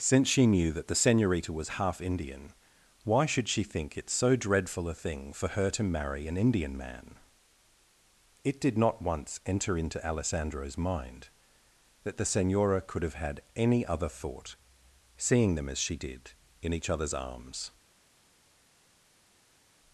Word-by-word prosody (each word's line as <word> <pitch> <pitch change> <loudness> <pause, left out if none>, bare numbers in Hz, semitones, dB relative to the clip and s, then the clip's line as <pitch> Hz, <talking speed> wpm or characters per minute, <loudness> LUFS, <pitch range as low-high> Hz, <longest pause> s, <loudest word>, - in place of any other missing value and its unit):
Since 130 0 +6
she 130 -3 +7
knew 90 -6 +4
that 85 - -8
the - - -1
Senorita 95 - +5
was 80 -2 -6
half - - -1
Indian, 75 -6 -6 0.5
why - - +4
should - - 0
she - - +2
think 75 -3 -7
it - - -9
so 125 +1 +4
dreadful 100 -7 +1
a 80 - -5
thing 70 -4 -8
for - - -3
her 95 0 +1
to 115 - 0
marry 75 -5 -3
an 85 +3 -4
Indian 100 - +2
man? 65 -1 -12 1.3
It 140 0 -2
did 135 -7 +2
not 115 -4 +3
once 80 -6 -4
enter 95 0 0
into 80 -1 -4
Alessandro's 75 -3 -4
mind, 70 -8 -5 0.8
that - - -6
the - - -2
Senora 95 +1 +3
could 95 - -7
have 80 -3 -3
had 75 -2 -6 0.2
any 120 +1 +4
other 85 0 -2
thought, 75 - -11 0.6
seeing 115 -9 +4
them 70 -2 -5
as 70 - -6
she - - 0
did, 65 0 -11 0.3
in 85 - -3
each 85 0 -3
other's 80 -3 -1
arms. 65 0 -7
85 Hz, 155 wpm, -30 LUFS, 75-100 Hz, 1.3 s, she